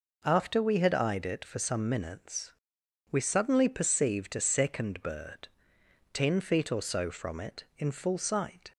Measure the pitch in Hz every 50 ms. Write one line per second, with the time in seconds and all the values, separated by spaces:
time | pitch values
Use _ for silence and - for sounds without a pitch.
0 | _ _ _ _ - 151 160 185 - - - 226 220 220 214 190 175 180 180 131
1 | 117 110 101 98 90 92 95 - - - - 120 - - 127 113 110 113 131 117
2 | 85 80 92 - _ - - - - - _ _ _ _ _ _ _ _ _ _
3 | _ _ - 139 - - - 190 214 277 269 262 262 254 262 - 165 - - -
4 | 151 123 101 101 98 - - 117 - - - - 135 139 - - 120 104 92 -
5 | - 87 78 76 73 - - - - - _ _ _ _ _ _ _ _ _ _
6 | _ _ - - 139 143 175 190 - - 170 160 147 - 123 107 - - - 92
7 | 90 85 - - - 87 80 80 95 - _ - - _ _ - 151 147 135 -
8 | - 180 185 175 - - 220 208 175 - - - _ - _